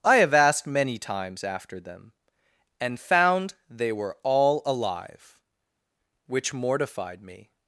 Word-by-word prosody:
I 260 - +7
have 150 - +5
asked 145 0 +6
many 140 -4 -1
times 95 -2 -8
after 95 -1 -8
them, 90 +6 -19 0.7
and 125 0 -5
found 180 +3 +3 0.2
they 115 -1 -4
were 105 -2 -7
all 140 +2 +3
alive, 130 -4 -6 0.9
which 130 +3 -3
mortified 125 -8 -4
me. 90 -2 -21
125 Hz, 125 wpm, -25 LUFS, 100-145 Hz, 0.9 s, I